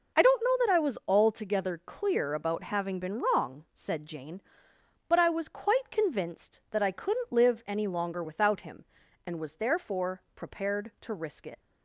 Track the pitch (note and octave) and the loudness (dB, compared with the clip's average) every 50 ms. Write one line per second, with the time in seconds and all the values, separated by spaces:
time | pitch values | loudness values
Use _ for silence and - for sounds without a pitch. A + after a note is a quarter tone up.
0 | _ _ _ D#4 F#4+ B4+ C5+ - A4+ B4 C5 B4 B4 A4 F#4 E4+ D4+ D4 G#3+ - | _ _ _ 6 6 6 6 6 2 0 2 2 2 4 4 2 2 0 -2 -4
1 | _ - F#3+ G#3 G#3+ A3 G#3+ - A3 F3+ G3+ F#3+ F3 F#3 F3 E3 _ - - - | _ 2 4 4 4 4 2 -2 -4 -2 -2 -2 0 -2 -6 -6 _ -18 -10 -4
2 | - G4+ F4 G#3+ D3+ C#3+ D3 D#3 D#3 E3 E3 - F3+ - G#3 G3+ F#3+ G3 F#3+ F3+ | -2 0 0 2 0 0 -2 -2 -2 -2 -2 -2 -4 -4 -4 -2 -2 -2 -4 -4
3 | F3 F3+ G3+ A#3 E4+ C5 A#4 A#3+ D3+ B2+ C3 C#3+ D#3+ _ _ - - - F3 D#3 | -4 -4 -4 -2 0 2 2 2 0 -2 -8 -14 -18 _ _ -8 -4 -4 -4 -4
4 | D3+ D3+ D#3 C#3+ C3 D3+ E3+ G3 _ _ _ _ _ _ _ _ _ _ _ _ | -6 -10 -12 -10 -10 -10 -12 -12 _ _ _ _ _ _ _ _ _ _ _ _
5 | _ _ E4 F4 E4+ E4+ D#4+ E4 D4+ - - - - G4+ A4 C5+ C5 _ - - | _ _ 4 4 4 4 2 0 -4 -6 -8 -4 0 2 2 2 0 _ 0 0
6 | G#4+ F#4 B3+ G#3 E3+ E3+ E3 - - - - - _ _ - G#3+ G#3 G3 F#3+ - | 0 2 2 0 -2 -2 -4 -8 -8 -8 -10 -12 _ _ -2 0 0 0 -2 -2
7 | - F#4 A4 B4+ A#4+ - - A#3+ A#3+ B3 A#3 - - - G3+ G#3+ G#3+ G3 F3 E3+ | -2 0 0 0 -2 0 4 6 6 6 4 0 -6 -4 -2 -2 -2 -2 -2 -2
8 | E3+ F3 E3 F3+ E3+ D#3 D#3+ - G#3 G#3 G#3 - - D#3 F#2 - - _ _ _ | -2 -2 -4 -6 -6 -6 0 2 2 2 2 0 -4 -14 -14 -16 -20 _ _ _
9 | _ _ _ _ _ F3+ F3 D#3+ D#3+ D3 - _ A3 B3 D4+ F4 - - G3+ F#3 | _ _ _ _ _ -8 -6 -6 -6 -8 -6 _ 0 0 0 -2 -2 -4 -4 -2
10 | F3+ F3+ F#3 F#3+ _ _ _ - - D3+ - - G3 G3+ G3+ G#3 G#3 G#3+ _ _ | -2 -2 -4 -8 _ _ _ -12 -12 -12 -8 -4 -4 -2 -2 -4 -6 -8 _ _
11 | - - G#3+ E3 D#3+ D3 - - - - A#2+ _ _ _ _ _ | -8 -8 -6 -6 -6 -6 -6 -8 -8 -12 -16 _ _ _ _ _